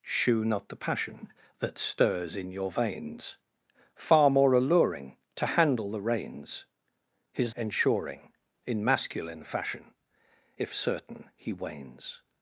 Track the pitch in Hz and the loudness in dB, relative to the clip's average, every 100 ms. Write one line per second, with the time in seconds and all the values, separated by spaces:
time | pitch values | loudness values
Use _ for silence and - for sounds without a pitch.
0 | - - - 113 110 104 - - - 147 | -4 0 2 4 2 0 -4 -8 -4 -2
1 | - - - _ _ _ - - - - | -4 -10 -16 _ _ _ -6 -4 -8 2
2 | 117 92 87 98 92 95 95 104 113 - | 2 2 -4 -6 -6 -4 -4 0 -2 -2
3 | 76 78 - - _ _ _ _ _ - | -8 -10 -12 -16 _ _ _ _ _ -20
4 | - 156 143 139 135 127 131 175 117 78 | 4 6 8 8 6 6 6 4 4 0
5 | 67 - _ - 127 156 156 117 101 104 | -10 -16 _ -6 0 4 4 2 -2 -4
6 | 104 117 64 67 - - - _ _ _ | -2 -2 -4 -12 -12 -14 -16 _ _ _
7 | _ _ _ - 120 120 110 - 139 110 | _ _ _ -4 -2 -2 -6 0 2 2
8 | 76 71 - _ _ _ - 110 110 135 | -2 -10 -16 _ _ _ -4 -2 2 0
9 | - - 82 80 76 101 - 80 - _ | 0 -6 -6 -10 -6 -6 -6 -8 -14 _
10 | _ _ _ _ _ _ 123 - - 92 | _ _ _ _ _ _ -6 -4 -4 -4
11 | - 120 - _ - 98 90 78 65 62 | -6 -16 -16 _ -8 -6 -6 -8 -14 -14
12 | - - _ _ | -16 -16 _ _